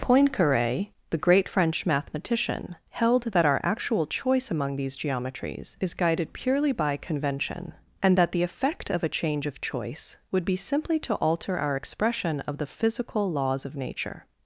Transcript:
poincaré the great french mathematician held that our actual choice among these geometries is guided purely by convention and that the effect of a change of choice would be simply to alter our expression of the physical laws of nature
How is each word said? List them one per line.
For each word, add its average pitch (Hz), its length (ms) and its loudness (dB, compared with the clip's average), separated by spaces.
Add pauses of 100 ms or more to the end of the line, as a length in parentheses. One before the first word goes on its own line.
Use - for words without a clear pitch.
poincaré 165 880 2 (200)
the 165 80 -2
great 185 320 4
french 160 360 0
mathematician - 920 -2 (140)
held 233 420 2
that 170 120 4
our 139 180 4
actual 190 440 0
choice 262 420 0
among 139 280 -2
these 135 200 -4
geometries 127 840 -4
is 180 120 -2
guided 165 380 2
purely 277 400 2
by 151 240 2
convention 143 800 -2 (280)
and 185 160 6
that 175 140 6
the 175 120 2
effect - 460 -2
of 170 140 0
a 156 60 0
change 151 360 -2
of 147 140 -6
choice - 560 -6 (160)
would 185 140 2
be 185 100 2
simply 302 440 0
to 208 160 -2
alter 170 420 0
our 143 180 0
expression 160 680 -2
of 139 180 -6
the - 80 -2
physical 220 640 -2
laws 135 340 0
of 143 100 -8
nature - 520 -8 (180)